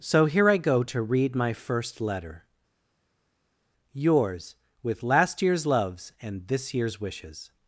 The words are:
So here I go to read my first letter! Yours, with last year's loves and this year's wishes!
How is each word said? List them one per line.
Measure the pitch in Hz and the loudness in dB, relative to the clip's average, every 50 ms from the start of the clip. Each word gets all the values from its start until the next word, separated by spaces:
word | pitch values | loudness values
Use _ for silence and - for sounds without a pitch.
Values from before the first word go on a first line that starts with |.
| - | -2
So | - - 156 156 | 2 4 4 4
here | 151 143 196 208 208 | 4 4 4 4 4
I | 208 | 4
go | 185 156 160 135 123 | 4 2 2 2 2
to | 127 120 - 123 | 2 0 -2 -4
read | 113 107 127 131 131 135 123 | -2 0 2 2 2 0 0
my | 127 120 117 | -2 -2 -2
first | 113 - - - 123 117 113 - - - | -4 -6 -6 -4 -4 -4 -4 -6 -8 -6
letter! | 113 107 98 92 82 80 80 82 _ _ _ _ _ _ _ _ _ _ _ _ _ _ _ _ _ _ _ _ _ _ _ _ _ _ _ _ _ _ _ | -4 -4 -4 -6 -8 -10 -16 -16 _ _ _ _ _ _ _ _ _ _ _ _ _ _ _ _ _ _ _ _ _ _ _ _ _ _ _ _ _ _ _
Yours, | 135 143 165 160 147 113 98 92 87 - - - _ _ _ _ _ - | 0 2 4 4 4 4 2 -4 -8 -12 -18 -20 _ _ _ _ _ -4
with | 117 107 - | -4 -4 -4
last | - 120 131 151 180 - - - | 0 4 4 4 4 4 0 0
year's | 190 185 180 165 147 | 0 0 0 0 0
loves | 147 135 117 101 92 90 90 - - _ _ | 2 2 2 2 0 -6 -10 -16 -20 _ _
and | - 107 98 95 90 | -10 -10 -8 -10 -4
this | 95 131 131 131 - - | -4 -4 -4 -4 -4 -4
year's | 127 117 113 101 98 | -2 -2 -2 -4 -6
wishes! | 104 95 - - - 78 78 - - - _ _ _ | -8 -8 -8 -10 -16 -16 -16 -18 -20 -20 _ _ _